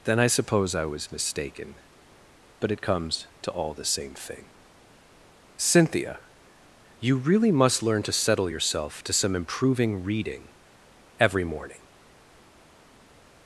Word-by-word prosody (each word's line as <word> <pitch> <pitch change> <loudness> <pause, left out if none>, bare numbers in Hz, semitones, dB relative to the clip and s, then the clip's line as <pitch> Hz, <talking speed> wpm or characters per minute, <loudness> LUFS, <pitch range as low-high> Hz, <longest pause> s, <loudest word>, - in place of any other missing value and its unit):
Then 110 +1 +1
I 120 - +6
suppose 100 -5 +2
I 80 -3 -2
was 75 -1 -8
mistaken. - - -5 0.8
But 110 - -2
it 105 - -4
comes 80 -6 -2 0.2
to - - -4
all 75 0 -5
the - - -13
same 70 -1 -1
thing. - - -13 1.1
Cynthia, 170 -3 +3 0.8
you 130 +3 +2
really 200 - +4
must 130 - +4
learn 110 -2 +1
to - - -4
settle 100 -5 +2
yourself 80 -2 -3
to - - -6
some 100 -3 +3
improving 110 +2 -1
reading 105 +2 -6 0.7
every 95 -4 +4
morning." 75 -3 -10
105 Hz, 125 wpm, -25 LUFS, 85-120 Hz, 1.1 s, I